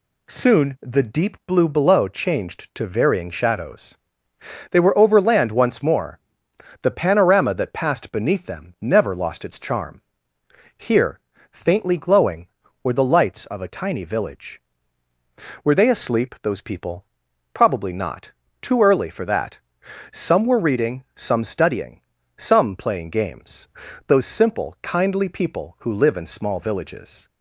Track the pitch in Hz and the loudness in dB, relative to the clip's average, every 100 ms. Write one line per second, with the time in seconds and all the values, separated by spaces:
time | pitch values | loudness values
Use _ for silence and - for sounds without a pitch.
0 | _ _ - - 247 196 139 135 127 127 | _ _ -16 0 4 4 2 -4 -2 0
1 | 117 151 202 - - 180 165 147 143 180 | 0 -2 -4 -6 -2 2 2 2 4 4
2 | 95 - - 147 87 - - - 104 101 | 2 -4 -2 -2 -4 -12 -18 -8 -4 0
3 | 147 101 87 - 117 104 78 58 - - | 0 0 -4 -2 -2 -2 -6 -14 -20 -20
4 | _ _ _ _ - - - 180 175 208 | _ _ _ _ -20 -18 0 2 4 4
5 | 214 208 190 220 117 107 123 - 147 135 | 6 6 4 2 2 2 0 0 0 0
6 | 76 82 _ _ _ _ - - 127 - | -2 -14 _ _ _ _ -20 -4 -4 0
7 | 180 208 180 196 123 95 92 - 160 135 | 0 4 6 4 2 -2 -4 -4 -4 -6
8 | - 110 117 190 - 80 82 _ 113 196 | -6 -4 -2 -2 -4 -12 -14 _ 2 2
9 | 117 90 87 - 92 - - 120 73 73 | 2 -4 -4 -6 -12 -12 -6 -6 -6 -14
10 | _ _ _ _ _ _ _ _ - 220 | _ _ _ _ _ _ _ _ 0 2
11 | 87 - _ _ _ - - 202 180 175 | 2 -4 _ _ _ -4 0 0 0 -4
12 | 175 196 113 82 85 _ _ _ 123 123 | 4 4 4 -2 -16 _ _ _ -2 0
13 | 131 170 107 - - 101 92 - 196 135 | 2 2 2 -4 -10 -10 -10 -8 -6 -6
14 | 82 107 90 67 - - _ _ _ _ | -4 -4 -6 -10 -18 -20 _ _ _ _
15 | _ _ _ _ - - 151 147 240 240 | _ _ _ _ -20 -4 0 4 4 2
16 | - 117 127 - 107 98 - 95 90 90 | 0 -2 -2 -6 -6 -6 -6 -8 -8 -10
17 | _ _ _ _ _ - 226 127 98 90 | _ _ _ _ _ 2 2 2 -4 -4
18 | 92 - - _ _ _ - 247 196 180 | -6 -8 -16 _ _ _ -2 4 4 4
19 | 85 - 92 98 52 - _ _ - - | -2 -8 -2 -2 -4 -12 _ _ -20 -20
20 | - - - 175 233 240 165 127 117 131 | -14 -8 0 0 2 2 2 0 -2 -4
21 | _ - - 117 110 - 165 117 64 - | _ -12 -2 0 0 0 0 0 -8 -16
22 | _ _ _ - - 226 120 92 120 95 | _ _ _ -12 4 4 4 -4 -4 -4
23 | 82 107 98 60 - - - - - - | -4 -4 -4 -8 -18 -20 -20 -20 -20 -20
24 | - 139 - - 226 110 73 - - 175 | 2 2 2 0 0 0 -8 -10 -6 -2
25 | 190 196 190 - 170 - 78 _ 117 104 | 0 0 -4 -2 -4 -4 -10 _ -6 2
26 | 147 92 82 - 104 95 107 98 80 - | 0 0 -10 -8 -6 -4 -4 -6 -8 -14
27 | - - - _ | -16 -18 -18 _